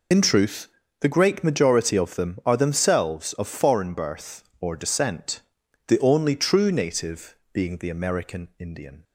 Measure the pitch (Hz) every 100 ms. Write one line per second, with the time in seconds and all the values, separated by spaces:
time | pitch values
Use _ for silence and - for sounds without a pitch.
0 | _ 190 190 104 104 - - _ _ _
1 | 147 151 190 202 165 147 139 120 - 101
2 | 87 - 87 95 123 120 143 143 - 160
3 | 82 80 - - 104 - 151 113 90 87
4 | 78 76 - - _ _ 90 80 82 -
5 | 135 80 - - _ _ _ _ - 113
6 | 131 151 151 139 - 190 208 170 85 -
7 | 82 82 - _ _ 104 90 87 87 82
8 | 90 90 - 90 85 _ 85 80 69 69
9 | _